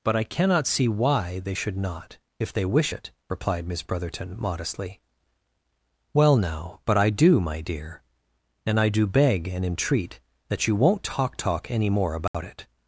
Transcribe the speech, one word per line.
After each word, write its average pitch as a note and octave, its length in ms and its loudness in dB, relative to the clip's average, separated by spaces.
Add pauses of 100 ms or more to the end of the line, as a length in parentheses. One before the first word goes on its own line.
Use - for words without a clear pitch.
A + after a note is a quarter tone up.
But A2 120 2
I A2 80 2
cannot F3 420 0
see - 220 0
why G#2 520 0
they F#2 140 -6
should F#2+ 260 -4
not, F2+ 420 -6 (200)
if - 140 -6
they G2 120 -2
wish B2+ 300 2
it," - 200 -12 (180)
replied F2 380 -4
Miss F2 160 -6
Brotherton, F2+ 560 -6
modestly." F#2+ 600 -6 (1120)
Well D3 220 6
now, E2+ 480 -2
but G#2 140 2
I G#2 120 4
do, C3 300 6
my D#2+ 220 -2
dear. D#2 400 -8 (640)
And A2 140 2
I G#2+ 100 4
do G#2+ 160 4
beg G2+ 420 2
and F#2 160 -4
entreat F2+ 560 -2 (280)
that - 180 -2
you G#2+ 100 2
won't E3 280 2
talk - 340 -4
talk E2+ 320 -4
any A2 200 0
more F#2+ 260 0
about E2 280 -4
it. - 220 -16 (220)